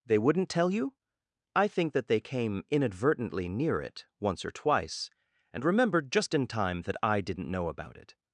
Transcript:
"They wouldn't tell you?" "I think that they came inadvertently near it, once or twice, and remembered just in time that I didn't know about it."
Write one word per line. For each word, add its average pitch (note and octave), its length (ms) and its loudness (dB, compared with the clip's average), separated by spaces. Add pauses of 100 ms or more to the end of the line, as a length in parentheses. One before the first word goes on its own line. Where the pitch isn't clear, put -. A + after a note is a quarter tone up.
"They A2+ 120 4
wouldn't D#3 320 2
tell F3 220 0
you?" A#3+ 240 -4 (600)
"I G3 120 4
think E3 260 0
that C3 140 0
they A2 120 4
came A2+ 500 -2
inadvertently G#2+ 800 0
near A2 320 -2
it, - 240 -12 (140)
once G2+ 260 -2
or - 60 -6
twice, - 580 -2 (420)
and A#2+ 140 -6
remembered F3 460 2
just - 220 0
in C3+ 140 2
time F2+ 360 -2
that - 180 -4
I G#2 200 2
didn't F2 300 -6
know F2+ 160 -2
about D#2 300 -10
it." - 180 -20 (180)